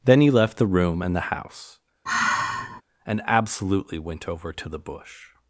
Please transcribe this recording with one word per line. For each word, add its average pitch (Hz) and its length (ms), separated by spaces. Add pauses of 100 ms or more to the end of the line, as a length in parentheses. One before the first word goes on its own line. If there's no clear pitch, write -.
Then 131 180
he 147 100
left 110 260
the 117 100
room 90 360
and 90 120
the 85 140
house, - 500 (1300)
and 107 180
absolutely 98 720
went 80 280
over 82 240
to - 180
the 78 100
Bush. - 480 (240)